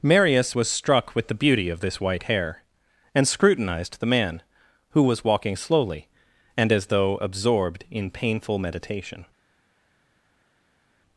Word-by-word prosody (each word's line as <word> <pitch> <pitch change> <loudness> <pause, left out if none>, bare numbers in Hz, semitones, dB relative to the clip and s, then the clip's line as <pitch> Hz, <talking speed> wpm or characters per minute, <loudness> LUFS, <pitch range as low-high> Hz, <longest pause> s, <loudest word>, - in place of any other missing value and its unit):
Marius 145 -7 +5
was 115 -2 +1
struck 140 -5 +2
with 115 - -2
the - - -3
beauty 120 -6 +3
of 85 +1 -6
this 95 -2 -4
white 95 -2 -3
hair, 90 -8 -2 0.5
and 135 -1 +4
scrutinized 100 - +1
the 115 - -4
man, 105 -9 +1 0.5
who 150 -2 +5
was 115 -3 0
walking 105 -2 0
slowly 115 - -1 0.5
and 110 0 +4
as 100 -1 0
though 100 -1 +1
absorbed 95 -2 -1
in 100 -4 -5
painful 110 -1 -3
meditation. 90 +2 -8
105 Hz, 135 wpm, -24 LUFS, 95-125 Hz, 0.5 s, Marius